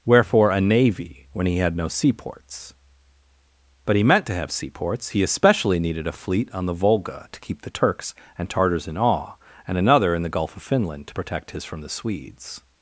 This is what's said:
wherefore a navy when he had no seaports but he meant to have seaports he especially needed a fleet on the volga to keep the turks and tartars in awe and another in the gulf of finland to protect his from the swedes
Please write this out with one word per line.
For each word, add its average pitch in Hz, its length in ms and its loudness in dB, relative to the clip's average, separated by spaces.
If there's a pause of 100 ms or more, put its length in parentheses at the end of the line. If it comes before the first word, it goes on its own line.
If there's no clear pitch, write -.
wherefore 117 460 6
a 98 100 2
navy 104 720 2
when 92 140 -4
he 87 120 0
had 87 200 0
no 82 100 -2
seaports - 840 -4 (1120)
but 104 100 2
he 104 80 4
meant 170 240 4
to 98 80 -4
have 82 160 -6
seaports - 580 -6
he 98 120 0
especially 95 580 2
needed 82 280 -2
a 80 40 -4
fleet 95 420 -4
on 92 120 -6
the 90 80 -2
volga 98 580 0
to - 80 -16
keep - 220 -8
the - 80 -12
turks - 460 -2 (240)
and 92 100 -4
tartars 90 400 0
in 78 80 -8
awe 107 400 0 (320)
and 92 80 -4
another 98 380 4
in 85 80 0
the 85 80 -4
gulf 80 260 -4
of - 60 -16
finland 82 460 -4
to - 60 -20
protect - 400 -8
his 78 140 -10
from 80 160 -12
the 73 80 -14
swedes - 720 -10 (200)